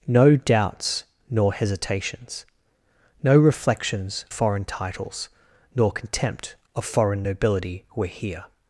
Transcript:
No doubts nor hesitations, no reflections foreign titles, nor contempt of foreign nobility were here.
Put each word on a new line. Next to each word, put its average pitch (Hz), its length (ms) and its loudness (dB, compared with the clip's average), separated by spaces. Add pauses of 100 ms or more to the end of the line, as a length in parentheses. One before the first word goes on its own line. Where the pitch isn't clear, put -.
No 135 280 8
doubts - 680 0 (240)
nor 101 240 2
hesitations, - 920 -6 (760)
no 135 140 6
reflections 117 920 0
foreign 101 360 -2
titles, - 640 -10 (460)
nor 110 160 2
contempt - 640 -6 (200)
of - 100 -4
foreign 101 380 0
nobility 95 600 -2 (120)
were 101 100 -2
here. 90 400 -10 (240)